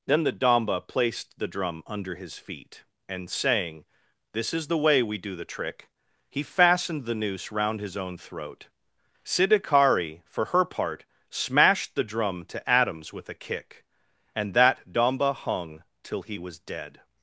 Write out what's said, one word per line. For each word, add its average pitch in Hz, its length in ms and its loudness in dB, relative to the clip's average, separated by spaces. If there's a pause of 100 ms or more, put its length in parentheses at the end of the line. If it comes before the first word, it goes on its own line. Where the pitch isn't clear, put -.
Then 156 160 4
the 143 100 2
Domba 113 540 2
placed - 500 -2
the 107 100 -4
drum 87 380 -4
under 95 300 -6
his 87 220 -12
feet, - 460 -14 (240)
and 92 220 -8
saying," 90 560 -2 (480)
This 110 180 -4
is 160 140 -4
the 165 120 0
way 147 260 4
we 107 160 -4
do 95 160 -6
the 85 100 -8
trick,' - 440 -8 (380)
he - 140 -6
fastened 175 640 2
the 113 80 -2
noose 104 380 -2
round 107 280 0
his 98 160 -6
own 92 220 -4
throat; 76 520 -12 (540)
Siddhikari 139 1000 2
for - 200 -2
her 180 200 2
part 85 400 -4 (240)
smashed 151 640 2
the 139 100 0
drum 101 420 -2
to - 220 -10
atoms 113 460 0
with 98 160 -12
a 90 60 -10
kick, - 500 -10 (480)
and 104 220 -4
that 123 400 4
Domba 131 420 2
hung 85 480 -6 (180)
till 101 220 -6
he 104 160 -8
was 87 200 -10
dead. 78 420 -12 (220)